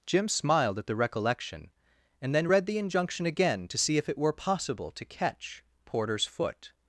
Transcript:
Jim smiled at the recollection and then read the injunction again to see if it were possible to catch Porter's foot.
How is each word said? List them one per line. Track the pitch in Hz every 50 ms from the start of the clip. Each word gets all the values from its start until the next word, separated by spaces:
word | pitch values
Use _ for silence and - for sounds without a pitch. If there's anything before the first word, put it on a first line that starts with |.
| _
Jim | - - 185 208
smiled | 208 - - - - 160 160 131 107 95 107
at | 101
the | - 110
recollection | 110 117 117 - 113 104 113 123 - - - 82 78 78 - _ _ _ _ _ _ _ _ _ _
and | 139 131 143
then | 151 170
read | 170 190 202 185
the | 196 214
injunction | 214 208 190 175 180 180 170 - - 175
again | 170 156 - 185 165 113 98 90
to | 87 -
see | - - - 156
if | 151 - -
it | -
were | - 147 156 151
possible | - - 185 196 170 - - 123 - 87 -
to | - - 120
catch | _ - - 190 147 - _ - - - - _ _ _ _ _
Porter's | - - 117 107 107 110 104 -
foot. | - - - 117 - - _ - - _ _ _